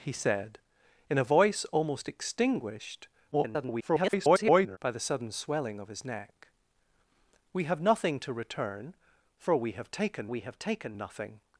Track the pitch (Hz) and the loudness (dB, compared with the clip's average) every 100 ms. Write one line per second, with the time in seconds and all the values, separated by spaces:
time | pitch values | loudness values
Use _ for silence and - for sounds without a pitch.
0 | - 123 131 101 107 - _ _ _ _ | -8 -2 0 0 -4 -14 _ _ _ _
1 | _ 139 120 151 208 196 - 160 156 135 | _ 0 6 6 6 2 -2 0 0 -4
2 | - - - - 254 220 110 107 - - | -8 -10 -10 0 2 2 -4 -10 -14 -16
3 | - _ _ 147 123 123 127 117 - 160 | -20 _ _ 0 0 -2 -2 -4 0 2
4 | 185 202 147 190 214 175 196 95 127 113 | 2 2 4 6 8 6 6 -2 -4 -2
5 | - 139 117 - - 151 123 104 101 101 | -2 -2 -4 -8 -4 -2 -2 -6 -10 -10
6 | 131 110 104 _ - _ _ _ _ _ | -8 -8 -10 _ -20 _ _ _ _ _
7 | _ _ _ _ _ 185 156 170 190 226 | _ _ _ _ _ -4 -2 2 4 4
8 | 180 139 - 117 113 - 113 101 131 - | 2 -2 -6 -8 -6 -4 -4 -4 -12 -18
9 | _ _ _ _ - 151 117 107 120 - | _ _ _ _ 0 2 0 -6 -10 -4
10 | 208 - 104 120 101 - 202 220 123 104 | -4 -4 -8 -8 -8 -8 -6 -6 -6 -10
11 | 98 - 107 110 _ | -10 -10 -12 -12 _